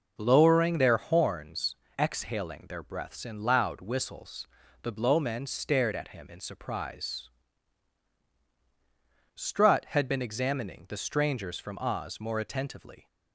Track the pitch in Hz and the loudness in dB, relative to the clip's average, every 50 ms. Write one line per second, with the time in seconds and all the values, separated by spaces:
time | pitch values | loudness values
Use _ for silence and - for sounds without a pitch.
0 | _ _ _ - 107 117 127 147 160 165 165 165 165 170 170 151 131 123 117 110 | _ _ _ -4 4 6 8 8 10 8 8 6 4 2 2 4 4 4 4 2
1 | - - 165 170 156 107 90 78 76 78 82 - - - - _ _ _ _ - | 2 2 4 4 4 4 0 -4 -10 -12 -10 -6 -6 -6 -8 _ _ _ _ 0
2 | 147 156 - - - - 120 107 92 82 76 76 - - 90 85 80 _ 90 90 | 0 0 0 -6 -6 -4 -4 -4 -4 -6 -8 -12 -10 -10 -10 -10 -8 _ -6 -6
3 | 76 - - - - 123 110 104 104 117 127 127 107 87 73 - - 98 120 131 | -6 -8 -10 -12 -10 -8 -8 -4 0 2 4 4 2 0 -2 -6 -6 -4 -2 -2
4 | - - - - - - - - - _ _ _ - - _ _ - 120 101 107 | -2 -4 -8 -14 -14 -14 -14 -14 -14 _ _ _ -20 -20 _ _ -6 -6 -4 0
5 | 113 123 143 165 151 123 113 123 139 131 - - - - 147 135 123 110 95 85 | 4 4 4 4 4 0 -2 -4 -6 -6 -6 -8 -2 0 2 2 2 0 -2 -4
6 | 80 - - 92 76 76 85 90 - - 98 _ - - 117 101 82 67 - - | -8 -8 -12 -14 -14 -14 -14 -12 -12 -12 -12 _ -8 -6 -4 -4 -4 -6 -6 -8
7 | - - - - - - _ _ _ _ _ _ _ _ _ _ _ _ _ _ | -8 -8 -8 -10 -12 -14 _ _ _ _ _ _ _ _ _ _ _ _ _ _
8 | _ _ _ _ _ _ _ _ _ _ _ _ _ _ _ _ _ _ _ _ | _ _ _ _ _ _ _ _ _ _ _ _ _ _ _ _ _ _ _ _
9 | _ _ _ _ _ _ _ - - - - - 208 208 151 - - - - 147 | _ _ _ _ _ _ _ -8 -8 -6 2 6 6 6 6 4 2 0 0 0
10 | 139 123 135 131 127 110 110 113 127 131 143 139 117 90 - - 90 - - - | 2 2 -2 -2 -2 -4 -2 -2 0 0 0 -2 -4 -6 -8 -12 -10 -10 -8 -8
11 | - - - 147 147 151 139 107 98 90 87 - - 104 98 - 131 127 107 87 | -8 -2 0 0 2 2 0 -2 -4 -6 -6 -6 -8 -8 -8 -4 -2 -2 -2 -2
12 | 73 113 - - 110 113 113 110 104 - - 131 139 139 - - - - - - | -4 -8 -10 -8 -6 -4 -2 -2 -4 -2 -4 -4 -4 -4 -8 -12 -14 -16 -20 -20
13 | _ _ _ _ _ _ | _ _ _ _ _ _